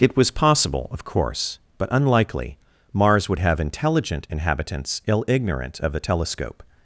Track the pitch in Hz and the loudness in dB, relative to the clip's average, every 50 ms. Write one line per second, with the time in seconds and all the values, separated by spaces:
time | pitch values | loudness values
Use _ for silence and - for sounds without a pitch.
0 | 131 123 - 135 127 - - - 156 151 151 - - 82 69 67 60 - - - | 2 4 4 2 2 2 2 2 4 4 4 4 0 -2 -2 -4 -6 -6 -10 -12
1 | - - - - 73 58 - - - - - - _ _ _ _ 95 - 117 131 | -12 -4 -2 0 0 0 -4 -6 -8 -8 -10 -14 _ _ _ _ -4 0 2 2
2 | 143 135 120 113 110 - - 67 60 60 - _ _ _ _ _ _ _ - 98 | 4 4 4 4 2 2 -2 -6 -6 -6 -12 _ _ _ _ _ _ _ 0 2
3 | 101 104 104 101 - - 95 82 92 87 82 78 78 73 - - 143 156 160 160 | 4 6 6 4 2 0 0 2 2 2 2 2 0 -4 -4 -2 0 2 2 0
4 | - - 82 71 - - 78 76 78 85 73 71 82 - 92 69 69 - - - | 0 -2 -6 -6 -6 -6 -6 -2 0 0 0 -2 -4 -6 -6 -8 -6 -6 -8 -6
5 | _ - 107 107 - - 127 131 123 98 76 64 64 64 - - - 80 71 76 | _ 0 0 0 2 0 0 0 0 -2 -2 -4 -4 -8 -8 -4 -4 -2 -2 -4
6 | - - 90 85 82 - - - 69 55 - _ - _ _ _ _ | -2 0 0 0 0 -4 -4 -8 -8 -8 -8 _ -20 _ _ _ _